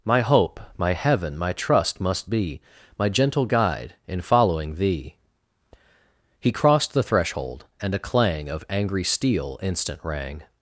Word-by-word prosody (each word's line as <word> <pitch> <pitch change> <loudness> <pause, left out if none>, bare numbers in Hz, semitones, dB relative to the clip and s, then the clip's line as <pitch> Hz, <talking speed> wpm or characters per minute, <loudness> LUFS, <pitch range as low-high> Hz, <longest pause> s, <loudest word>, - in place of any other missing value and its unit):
'My 120 +3 +4
hope, 115 - +3 0.2
my 90 +1 +1
heaven, 90 - 0
my 90 +2 -2
trust - - +2
must 95 +3 -3
be, 100 - -2 0.4
My 105 0 +1
gentle 135 +5 +2
guide, 115 -1 0
in 90 -1 -5
following 85 -10 +3
thee!' 85 -8 -2 1.2
He 120 - +2
crossed 150 +2 +4
the - - +3
threshold, 65 -1 -2 0.2
and 100 -1 -3
a - - 0
clang 95 - 0
Of 80 +2 -7
angry 100 -1 -2
steel 125 +7 0
instant 95 -2 -3
rang. 75 -1 -7
95 Hz, 145 wpm, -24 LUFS, 80-115 Hz, 1.2 s, My